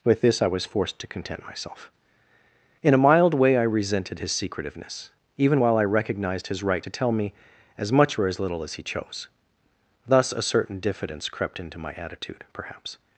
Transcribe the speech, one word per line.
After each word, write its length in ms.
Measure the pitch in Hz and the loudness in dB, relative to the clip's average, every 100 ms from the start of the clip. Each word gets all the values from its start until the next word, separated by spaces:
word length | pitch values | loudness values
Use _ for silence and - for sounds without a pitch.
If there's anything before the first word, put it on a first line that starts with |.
With 200 | 120 110 | 4 4
this 200 | 123 - | 4 4
I 60 | 101 | 0
was 180 | 92 | 0
forced 340 | - 107 90 - | -4 -4 -4 -6
to 80 | - | -12
content 380 | - - - | -12 -10 -12
myself. 460 | - - - - - _ _ _ _ _ _ _ _ _ | -12 -14 -14 -14 -20 _ _ _ _ _ _ _ _ _
In 100 | 156 | 4
a 40 | 135 | 6
mild 360 | 139 165 175 | 8 6 6
way 220 | 151 131 127 | 4 4 4
I 60 | |
resented 560 | 117 110 98 101 92 85 | 2 0 0 -2 -4 -8
his 120 | 92 | -6
secretiveness, 760 | - 95 - 73 82 - - - _ _ - | -6 -6 -6 -10 -12 -14 -16 -18 _ _ 0
even 240 | 139 143 | 2 4
while 180 | 120 113 | 4 4
I 80 | |
recognized 640 | 104 107 104 101 95 92 - | 2 2 0 -4 -4 -4 -6
his 140 | 95 | -4
right 220 | 98 92 | -2 -2
to 80 | - | -4
tell 220 | - 127 | -4 -2
me 200 | 113 104 _ _ _ _ - | 0 -4 _ _ _ _ -8
as 140 | 104 | 2
much 260 | 135 143 - | 4 4 2
or 80 | 95 | -2
as 140 | 90 | -2
little 240 | 95 85 | -4 -4
as 100 | 78 | -8
he 80 | - | -10
chose. 460 | - - - - - _ _ _ _ _ _ _ - | -8 -8 -8 -16 -18 _ _ _ _ _ _ _ 2
Thus 260 | 131 127 | 2 4
a 100 | 110 | -4
certain 380 | - 120 - 95 | 0 0 0 -4
diffidence 480 | 104 92 92 76 - | -4 -4 -8 -8 -12
crept 320 | - 92 - | -6 -6 -6
into 180 | 85 82 | -12 -10
my 140 | 80 | -12
attitude, 500 | 76 85 - - - - | -10 -14 -12 -14 -14 -16
perhaps. 460 | - - - - - _ | -14 -14 -16 -18 -20 _